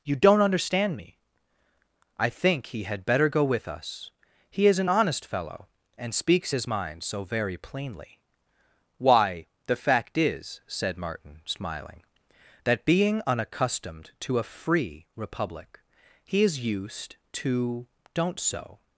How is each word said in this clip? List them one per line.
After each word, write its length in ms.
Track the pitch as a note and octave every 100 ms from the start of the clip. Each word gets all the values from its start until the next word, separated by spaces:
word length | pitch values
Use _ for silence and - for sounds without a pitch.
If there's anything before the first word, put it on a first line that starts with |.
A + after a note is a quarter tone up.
'You 120 | -
don't 260 | C#3 G3 G#3
understand 560 | G3+ F3+ - F#3 G3+ B2
me 180 | - _ _ _ _ _ _ _ _ _ _ -
I 120 | A#2
think 380 | - F#3 D#3+ -
he 160 | A2+
had 220 | G2 G2+
better 240 | F#2 C3 D3+
go 140 | D3+
with 240 | C#3 A#2 -
us. 440 | D2+ - - - _ _ _ _
He 180 | - G3+
is 120 | F#3
an 100 | F#3+
honest 380 | G3 G3+ -
fellow, 440 | - F#2+ D#2+ E2 - _ _ -
and 180 | A#2+
speaks 380 | - - F3 -
his 180 | C3+ A#2+
mind 380 | G#2+ E2+ E2
so 200 | - G#2
very 340 | F#2+ A2+ G#2 F2+
plainly.' 600 | - C3+ C#3 E2+ - _ _ _ _ _ _ _ _ _
'Why, 480 | B2+ A#2 G2+ F2 - _ -
the 100 | B2
fact 420 | - B2+ - -
is,' 420 | D#3 C#2+ - - _
said 320 | - G2 F2
Martin, 440 | E2+ - - D#2 -
smiling, 560 | - F2+ D2+ - - _ _ _ _ - _
'that 220 | - A#2 -
being 360 | F3+ G#3 G#3+ C#3
unaccustomed 880 | A#2+ A2 - B2+ - F2+ D#2+ - _
to 180 | - B2
a 60 |
free 640 | A2 - - E3+ G2+ D2+ _ -
republic, 640 | G#2+ - G2 D#2+ - - _ _ _ _ _
he 160 | G3
is 180 | G#3 C#3+
used 560 | A#2 G2 G2 - - - _
to 540 | - C#3 B2 A#2+ A#2+ B2 _ _
don't 260 | - F3 -
so. 400 | - - - - _